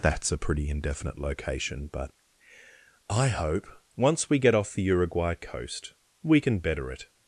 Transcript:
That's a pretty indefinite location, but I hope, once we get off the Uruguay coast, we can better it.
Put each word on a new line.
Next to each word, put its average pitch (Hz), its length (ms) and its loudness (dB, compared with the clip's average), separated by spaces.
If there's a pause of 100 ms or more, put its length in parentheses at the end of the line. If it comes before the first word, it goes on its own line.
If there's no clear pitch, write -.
That's - 300 0
a 78 60 0
pretty 76 300 0
indefinite 73 520 -4
location, 69 720 -6
but 69 200 -6 (960)
I 123 200 2
hope, 85 400 0 (280)
once 143 360 2
we 147 80 4
get 123 160 6
off 104 180 2
the - 80 -2
Uruguay 87 540 2
coast, - 580 -12 (300)
we 156 180 6
can 117 200 0
better 78 300 -2
it. - 200 -14 (180)